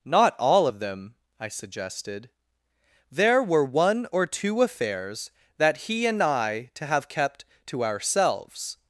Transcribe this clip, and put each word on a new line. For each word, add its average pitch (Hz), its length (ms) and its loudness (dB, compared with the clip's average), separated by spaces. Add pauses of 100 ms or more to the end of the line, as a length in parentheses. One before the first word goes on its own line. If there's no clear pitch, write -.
"Not 180 360 4
all 156 280 6
of 117 140 0
them?" 98 360 -8 (260)
I 110 80 -6
suggested. 104 800 -10 (800)
There 220 320 4
were 165 220 2
one 165 480 2
or 185 140 2
two 208 360 -2
affairs 104 720 -4 (260)
that 156 200 2
he 226 280 -4
and 220 160 0
I 120 520 0
to 156 120 -12
have 143 220 0
kept - 380 -2 (220)
to 123 160 -4
ourselves. - 920 -2 (120)